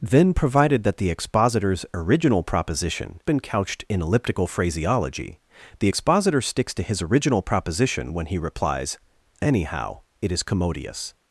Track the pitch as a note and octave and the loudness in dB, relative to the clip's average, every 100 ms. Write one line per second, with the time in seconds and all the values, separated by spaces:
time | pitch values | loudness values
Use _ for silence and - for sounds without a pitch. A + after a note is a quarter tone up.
0 | - E3 F#3 F3 C#3 C#3+ D3+ C3 G#2 - | 6 6 6 4 2 4 4 4 0 0
1 | F#2 E2 - G#2+ A#2+ A#2 G2 F#2 - F2+ | -2 -2 -2 2 2 2 0 -2 -4 -6
2 | E2 D#3+ E3 G2 D#2+ F2+ E2 D#2+ E2+ - | 2 4 4 2 2 -2 -2 -4 -4 -6
3 | - - - C#3+ - G#2+ G2 - - F#2+ | -10 -6 0 0 0 -2 -2 -6 -4 -2
4 | D#2+ A2+ - - F2+ - F2 D#2+ E2 B2+ | 2 0 0 -2 -2 0 -2 0 0 0
5 | C#2 - G1+ - _ - - - G2+ - | -2 -6 -12 -14 _ -20 -20 0 0 2
6 | - F#3 G3 C#3+ - - B2+ - - G2+ | 2 2 4 0 0 -4 -4 -4 -4 -4
7 | E2 C#3+ D3 A2 - G2 - E2 C3 - | 2 2 4 0 0 -2 -2 0 0 0
8 | B1+ E2+ D#2 F#2 D#2 - E2+ C2+ C2 - | -6 -6 -4 -4 -4 -4 -2 -2 -6 -10
9 | _ _ _ _ - B2 D#2 D2 G#1 - | _ _ _ _ 0 2 0 -6 -8 -12
10 | _ _ G2+ E2+ - G2 F2 D2+ C2 - | _ _ -4 -4 -2 0 0 -2 -8 -12
11 | - _ _ | -14 _ _